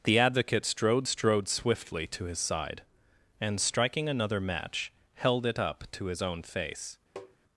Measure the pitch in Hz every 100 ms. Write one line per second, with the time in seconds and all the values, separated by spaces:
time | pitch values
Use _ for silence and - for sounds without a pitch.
0 | - 110 127 127 - 110 - - 110 123
1 | 131 - 113 107 98 - 120 110 - 82
2 | 80 - 87 82 - 82 71 - - _
3 | _ _ _ _ 107 101 - - 123 -
4 | 151 135 107 104 92 85 - - - _
5 | _ - 131 123 120 113 87 - - -
6 | 95 87 95 85 - 98 78 - - -
7 | _ - - _ _